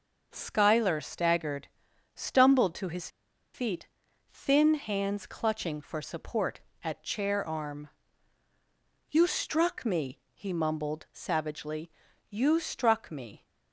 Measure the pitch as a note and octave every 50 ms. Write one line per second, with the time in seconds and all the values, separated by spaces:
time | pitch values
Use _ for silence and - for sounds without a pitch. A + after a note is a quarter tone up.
0 | _ _ _ _ _ _ - - - - - A3 G3+ G#3 A3 A#3 A3+ G3 D#3+ D3+
1 | C#3+ - - - E3+ E3+ E3+ E3+ D#3+ D3+ C#3+ C#3 - _ _ _ _ _ _ _
2 | _ _ _ - - - - C4+ B3+ C4+ C#4 C4 A3 F3 - - G3+ E3+ D#3 F3+
3 | - - _ _ _ _ _ _ _ _ _ - B3 A3+ F#3 - - _ _ _
4 | _ _ _ _ _ _ _ - - - C#4 D4 D4+ D#4 D#4 C#4+ - - G#3 G3
5 | G3 G3 G3+ G3+ - - - - - A3 G#3+ - - F3 D3+ D3+ - - - D#3
6 | D3 - - E3 - - - A3+ F#3 C3 - - _ _ _ _ - E3 D#3 _
7 | _ - - - G3+ G3+ G3+ G3+ - - D#3+ D#3 D3+ D3 D3 D3 D3 D3 _ _
8 | _ _ _ _ _ _ _ _ _ _ _ _ _ _ _ _ _ _ _ _
9 | _ _ - D#4 E4+ E4+ - - - - - D#4 E4 F4 - - - A#3 F#3 E3
10 | C#3+ C3 - _ _ _ _ _ - G3 F3+ E3 D#3+ D#3 D#3 D3+ D#3 D3 D3+ D#3
11 | - _ _ - - - F3 D#3 D3+ D#3 D3+ - - D3+ D#3 D#3 E3 - _ _
12 | _ _ _ _ _ _ G3+ G#3 B3 D4 D#4+ E4 - - - - - A#3 A3 -
13 | - - D#3+ C#3 B2 G#2+ F#2+ - _ _ _ _ _ _